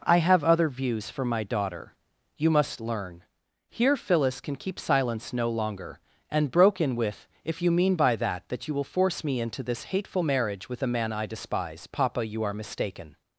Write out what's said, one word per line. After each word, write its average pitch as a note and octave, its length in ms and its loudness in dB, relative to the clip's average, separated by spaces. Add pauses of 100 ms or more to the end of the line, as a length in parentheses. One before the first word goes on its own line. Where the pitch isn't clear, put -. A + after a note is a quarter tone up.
I E3+ 140 4
have E3+ 260 4
other E3 260 4
views B2 400 -2
for C3+ 160 -4
my A#2 180 0
daughter, G2+ 520 -4 (420)
you D#3 120 2
must D3 320 2
learn." G2 420 -6 (460)
Here C4 260 2
Phyllis D3+ 460 2
can C#3+ 140 -4
keep - 240 -8
silence B2+ 520 0
no A#2+ 180 0
longer, G#2 500 -4 (300)
and D3+ 220 0
broke F#3 300 4
in C3+ 140 2
with A2+ 320 -4 (160)
"If - 180 -4
you F3 100 4
mean F3+ 240 4
by C#3 220 4
that G2 320 -2
that - 180 -6
you D3+ 60 -4
will C#3 100 0
force F#3 400 0
me C3+ 160 0
into A#2 240 -4
this A#2 220 -4
hateful F#3+ 380 -2
marriage A#2+ 460 -2
with B2 140 -6
a C3 40 0
man A#2 260 0
I G#2+ 140 -4
despise, F#2 600 -6
papa, B2 400 -2
you A2 160 -4
are G#2 120 -2
mistaken. G2+ 600 -8 (240)